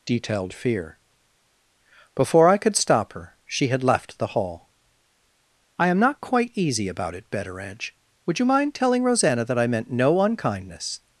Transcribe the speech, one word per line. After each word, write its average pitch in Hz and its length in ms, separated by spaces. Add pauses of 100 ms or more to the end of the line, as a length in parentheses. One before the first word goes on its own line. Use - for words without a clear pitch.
detailed 107 480
fear 92 460 (1160)
Before 160 320
I 196 100
could 208 180
stop - 380
her, - 320
she - 220
had 127 160
left - 340
the 117 100
hall. 90 420 (1080)
I 175 100
am 180 120
not 262 220
quite 240 340
easy 123 320
about 87 280
it, 92 140
Betteredge. 95 680 (300)
Would 170 140
you 254 60
mind 277 280
telling 247 300
Rosanna 160 420
that 120 140
I 120 80
meant 117 240
no 139 300
unkindness? 101 800 (180)